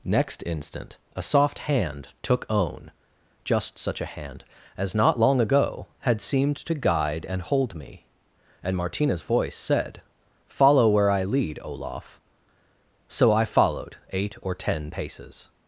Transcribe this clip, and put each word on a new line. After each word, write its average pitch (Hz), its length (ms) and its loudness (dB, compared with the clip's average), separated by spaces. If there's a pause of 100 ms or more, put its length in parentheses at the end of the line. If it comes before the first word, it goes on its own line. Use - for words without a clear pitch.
Next 107 420 0
instant - 520 -6 (180)
a 92 60 -4
soft 143 380 2
hand 78 500 -2 (140)
took - 260 0
own, 85 420 -2 (520)
just - 340 -2
such - 220 -4
a 90 60 -4
hand 71 400 -12 (320)
as 95 180 -4
not 117 240 2
long 127 220 4
ago 127 460 0 (120)
had 113 220 0
seemed 143 360 0
to - 180 -4
guide 80 500 0
and 92 160 -4
hold 135 340 -2
me, - 300 -12 (580)
and 95 140 0
Martina's 87 440 0
voice 110 360 0
said, - 440 -2 (460)
"Follow 139 400 6
where 104 240 4
I 98 120 2
lead, 95 380 -2
Olaf." 67 600 -10 (880)
So 120 240 4
I 110 120 4
followed 78 540 0 (140)
eight 98 300 -4
or 92 140 -4
ten 78 360 -4
paces. - 580 -10 (180)